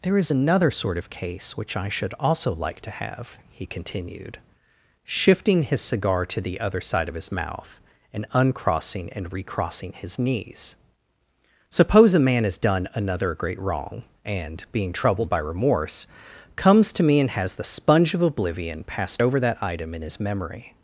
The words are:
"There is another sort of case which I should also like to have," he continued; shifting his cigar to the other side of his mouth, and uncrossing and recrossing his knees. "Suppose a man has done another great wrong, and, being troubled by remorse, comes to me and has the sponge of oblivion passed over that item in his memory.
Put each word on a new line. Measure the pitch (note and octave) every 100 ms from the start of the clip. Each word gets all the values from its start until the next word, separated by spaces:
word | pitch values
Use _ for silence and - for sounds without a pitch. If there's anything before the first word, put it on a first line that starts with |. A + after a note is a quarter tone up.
"There | F3+ G3+
is | E3+
another | C#3 C#3+ F#3 E3
sort | - A2 E2+
of | -
case | - F2+ F2 - -
which | -
I | G#2 G2
should | - G2+ -
also | C#3 E3 B2
like | D#2+ D#2 -
to | -
have," | - G#2+ - A#2+ - -
he | -
continued; | F#2 - - F#2+ F2 E2+ - - _ _ _ _ _ _
shifting | - - - F#3 - F#3
his | C3+ C3
cigar | - G#2+ G2 F#2 F2+
to | -
the | F#2 F2+
other | G#2 F#2
side | - F#2+ D#2+
of |
his | D#2+ -
mouth, | F#2+ D#2+ - - - _ _ _
and | G#2+ A2
uncrossing | B2+ C3 B2+ - D#2+ - G2 F2
and | G#2 E2+
recrossing | F#2+ F#2 - E2 - F2+
his | - F2 -
knees. | B2 A#2+ - - - - _ _ _ _ _ _ _ _ _
"Suppose | - D#3+ G#3 A3+
a | F3
man | C3 B2
has | G#2 -
done | G#2+ F#2+ F#2
another | G#2+ G2 F2+ F#2+
great | E2+ E2+ F2+
wrong, | F#2+ D#2 - A#2 - _
and, | - G2 D#2+ D#2+ -
being | A2+ F#2+
troubled | F2+ B2 G2 G2
by | E2+
remorse, | D2+ F2 C3 G2 D#2 - - - - - -
comes | - F#3+ G#3+ G3+
to | -
me | D#3 D3
and | C3
has | A2 F#2+
the | -
sponge | - - - D#3 E3
of | F3
oblivion | E3+ C#3+ F2+ E2 E2 D#2
passed | - - F#2 -
over | B2 C3+
that | B2 -
item | G2 E2+ D#2+
in | E2
his | D#2 -
memory. | G#2 G2+ F2 E2+ - _